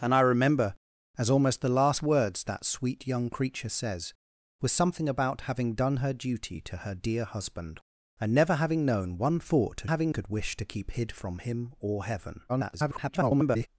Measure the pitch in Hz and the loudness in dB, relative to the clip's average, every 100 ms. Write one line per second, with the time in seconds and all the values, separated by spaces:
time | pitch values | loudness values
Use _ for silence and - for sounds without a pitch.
0 | 123 131 127 123 135 147 104 - _ _ | 4 4 6 6 4 4 0 -4 _ _
1 | _ - 113 135 135 - 127 127 143 139 | _ -4 2 4 4 2 0 4 4 2
2 | 151 147 107 87 - 98 - - 127 135 | 2 2 2 -2 -6 -6 -6 -4 -4 -4
3 | 131 123 120 - 131 - 113 - 117 90 | -4 -2 -2 -2 -4 -4 -6 -4 -4 -6
4 | - - _ _ _ _ 131 - 180 170 | -8 -14 _ _ _ _ -2 2 2 2
5 | 156 131 131 - - 123 120 110 131 135 | -2 0 -2 -2 -6 -2 -2 0 0 2
6 | 139 127 127 117 - 87 - 87 104 92 | -2 -2 -4 -4 -6 -10 -10 -10 -8 -4
7 | 113 113 110 107 - - 82 78 _ _ | -2 -2 -4 -6 -8 -10 -10 -12 _ _
8 | _ _ 110 123 165 156 160 160 143 107 | _ _ 2 4 4 2 2 2 2 2
9 | 90 87 131 170 - 156 101 - - 160 | -2 -2 0 0 2 2 2 -2 -2 0
10 | 160 147 95 104 - - 104 107 95 - | 0 -2 -4 -4 -4 -6 -6 -6 -6 -4
11 | 113 - 98 87 120 120 120 - 104 104 | -6 -6 -8 -6 -4 -4 -6 -6 -4 -2
12 | 98 113 90 82 - 127 110 - 147 - | -4 -6 -6 -14 -4 -2 -2 -2 -4 -2
13 | 156 - 135 139 147 113 - | -4 0 4 4 4 2 0